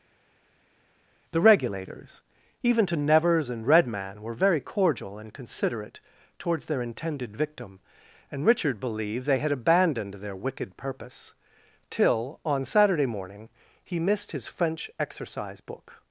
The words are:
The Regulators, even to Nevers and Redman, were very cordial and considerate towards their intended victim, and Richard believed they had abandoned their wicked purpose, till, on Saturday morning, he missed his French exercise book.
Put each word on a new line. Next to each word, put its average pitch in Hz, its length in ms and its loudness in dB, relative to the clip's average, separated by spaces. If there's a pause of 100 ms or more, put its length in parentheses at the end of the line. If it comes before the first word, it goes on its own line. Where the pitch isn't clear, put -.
(1300)
The 165 80 4
Regulators, 127 800 2 (420)
even 233 220 4
to 180 100 0
Nevers 156 540 4
and 113 180 -4
Redman, 107 540 2
were 113 120 -6
very 160 280 2
cordial 117 580 -2
and 107 140 -12
considerate 113 680 -4 (400)
towards 165 280 -4
their 139 140 -2
intended 120 540 -6
victim, 110 460 -6 (500)
and 139 140 -4
Richard 165 340 2
believed 110 480 -2
they 135 120 2
had 143 120 -2
abandoned 131 640 2
their 98 220 -8
wicked 110 400 -6
purpose, - 560 -10 (560)
till, 135 560 2
on 139 180 0
Saturday 180 440 4
morning, 101 420 -6 (340)
he 170 160 -4
missed 196 320 0
his 131 160 -6
French 160 420 -4 (120)
exercise 104 580 -6
book. - 420 -14 (100)